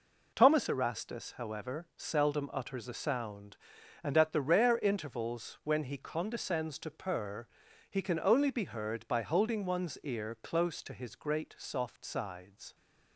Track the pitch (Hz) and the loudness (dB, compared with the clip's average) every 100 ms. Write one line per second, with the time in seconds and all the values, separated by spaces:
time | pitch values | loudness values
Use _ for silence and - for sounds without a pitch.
0 | _ _ _ - 262 294 - 131 123 117 | _ _ _ 8 8 8 2 0 0 -2
1 | - 120 - - 113 107 104 143 175 - | -8 -10 -10 -8 -6 -6 -6 -8 -10 -14
2 | - 151 147 143 139 139 - 127 110 117 | -2 2 2 2 -2 -6 -6 -8 -8 -6
3 | - 127 113 101 101 - - - - - | -2 -2 -2 -8 -14 -18 -20 -20 -20 -6
4 | 147 147 156 156 135 180 240 233 208 202 | 2 4 4 2 4 4 4 4 2 0
5 | 139 120 113 120 - - - 151 131 135 | -4 -2 -2 -4 -8 -8 0 0 0 -6
6 | - 160 202 226 - 165 160 - 160 - | -4 -4 -2 -4 -2 -2 -2 -6 -10 -8
7 | 190 143 104 104 117 _ - - _ 196 | -4 -2 -2 -6 -10 _ -20 -20 _ -4
8 | 190 175 185 254 285 247 143 120 107 113 | 0 2 6 6 4 0 -4 -4 -4 -4
9 | - 120 110 170 214 214 185 180 175 - | -2 -2 2 2 2 0 -2 -2 -2 -4
10 | 147 117 107 117 - 165 175 - - 101 | -4 -4 -4 -8 -2 0 0 -2 -12 -10
11 | 123 - 147 156 - - - 139 123 - | -10 -6 -2 -2 -2 -12 -6 -4 -4 -6
12 | - 135 104 90 92 98 - _ _ _ | -6 -4 -4 -8 -14 -18 -20 _ _ _
13 | _ | _